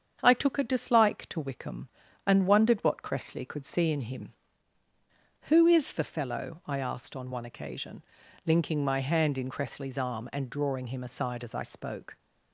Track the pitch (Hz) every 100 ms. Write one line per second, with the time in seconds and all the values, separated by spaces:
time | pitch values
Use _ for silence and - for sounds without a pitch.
0 | _ _ 247 254 277 277 247 254 - 233
1 | 214 - - 170 135 123 - 120 127 _
2 | _ _ - 196 185 208 220 226 160 -
3 | - 139 - 139 127 151 - - 165 147
4 | 117 131 202 _ _ _ _ _ _ _
5 | _ _ _ _ - 330 339 339 - -
6 | - - 131 123 113 147 - 139 131 123
7 | - 135 127 127 120 - 139 127 - 110
8 | _ _ - - 165 165 160 151 139 135
9 | 135 165 156 135 127 - 135 - 135 131
10 | 127 113 117 143 131 143 143 131 127 127
11 | 127 - 127 120 120 123 131 - 127 107
12 | - - _ _ _